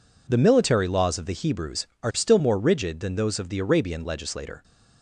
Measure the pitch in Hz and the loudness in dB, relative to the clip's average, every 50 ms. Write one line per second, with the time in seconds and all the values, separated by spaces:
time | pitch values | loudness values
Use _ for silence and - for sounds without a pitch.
0 | _ _ _ _ _ - 123 120 139 214 269 262 - - 131 104 95 90 95 92 | _ _ _ _ _ -2 2 4 6 6 6 6 4 4 2 2 2 2 2 2
1 | 92 90 87 - 80 76 90 - - 160 123 90 80 73 62 - - _ _ _ | 2 2 0 -4 -6 -8 -8 -4 -2 -4 -2 -2 -6 -8 -8 -10 -10 _ _ _
2 | - 117 - - - - 226 202 151 123 107 95 107 156 196 143 101 85 80 80 | -6 -6 -4 -4 4 4 4 4 6 2 0 2 2 2 0 2 -2 -6 -6 -6
3 | 104 95 92 95 110 107 101 - 95 87 101 95 95 98 165 170 117 87 82 80 | -6 -6 -2 -2 -2 -2 -2 -6 -8 -6 -4 -4 0 0 0 0 0 -2 -6 -6
4 | 82 80 80 73 82 - - 71 71 - - - _ _ _ _ _ _ _ _ | -6 -6 -8 -8 -8 -10 -10 -10 -12 -12 -14 -18 _ _ _ _ _ _ _ _